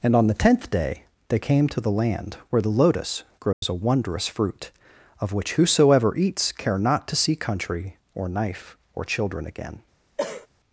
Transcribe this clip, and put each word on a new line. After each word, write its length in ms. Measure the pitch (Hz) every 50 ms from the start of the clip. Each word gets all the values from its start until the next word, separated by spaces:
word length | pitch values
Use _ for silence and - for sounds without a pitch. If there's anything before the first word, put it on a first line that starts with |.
| -
And 120 | 120 117
on 120 | 117 113
the 60 | 107 107
tenth 360 | - - 226 247 240 - -
day 340 | - 87 78 69 - - _ _ _ _ _ _
they 100 | 117 110
came 280 | - - 143 143 147 143
to 120 | - 127
the 100 | 113 113
land 460 | 101 104 117 117 95 - - - - - - _
where 120 | - 117
the 80 | 101 107
lotus 540 | 107 113 147 175 - - - - - - - _ _ _
grows 300 | - 107 95 _ - -
a 40 | 92
wondrous 540 | 87 98 117 131 139 110 101 82 92 -
fruit, 440 | - - - 110 92 - _ - - _ _ _ - - _ _ _ _ _
of 140 | 110 95 98
which 200 | 101 - - -
whosoever 640 | - 170 170 - - 151 139 139 131 113 104 -
eats 360 | - 185 196 - - - -
care 280 | - - - 127 98 95
not 280 | 101 123 147 - -
to 80 | - 156
see 200 | - - - 156
country 640 | - - - 104 90 - - 87 85 92 95 - _ _ _ _
or 120 | 101 95
knife 500 | 90 90 101 110 101 90 - - - - _ _ _ _
or 100 | - -
children 400 | - - - 107 95 82 80 78
again. 360 | - - - 82 76 - - _ _ _ _ _ _ _ - - - - - - _ _ _ _ _